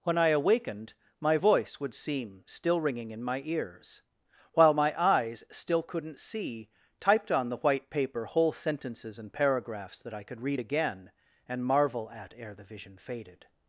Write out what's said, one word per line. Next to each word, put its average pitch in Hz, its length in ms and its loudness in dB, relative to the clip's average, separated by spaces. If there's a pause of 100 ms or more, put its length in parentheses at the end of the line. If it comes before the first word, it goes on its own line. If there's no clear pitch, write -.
When 170 140 0
I 165 120 6
awakened 147 640 2 (260)
my 156 180 2
voice 156 440 2
would 135 140 -4
seem 117 520 -2
still 170 340 0
ringing 120 320 -2
in 110 120 -10
my 127 200 -4
ears, 123 600 -6 (500)
while 160 200 8
my 151 260 2
eyes 131 500 2
still - 320 0
couldn't 156 380 -8
see 127 500 -4 (300)
typed 214 320 4
on 127 180 2
the 123 80 -4
white 139 320 2
paper 131 360 -2
whole 165 260 4
sentences 123 680 -4
and 107 160 -12
paragraphs 117 680 -2
that 110 120 -10
I 104 100 -10
could 113 180 -12
read 135 200 -2
again 110 520 -4 (360)
and 127 180 -4
marvel 127 460 0
at 107 260 -14
ere 110 180 -10
the 101 100 -18
vision 98 320 -14
faded. 104 500 -12 (220)